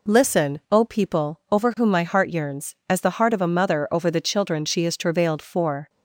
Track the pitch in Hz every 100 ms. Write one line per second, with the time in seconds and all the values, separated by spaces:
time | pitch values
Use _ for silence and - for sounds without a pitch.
0 | - 220 269 190 147 143 _ 214 226 -
1 | 190 165 147 160 _ 208 240 226 226 180
2 | 165 196 190 165 147 139 - - - 185
3 | 185 - 226 214 175 175 190 156 143 170
4 | 170 165 - 208 196 160 151 - 170 -
5 | 175 165 170 151 - 185 165 143 151 _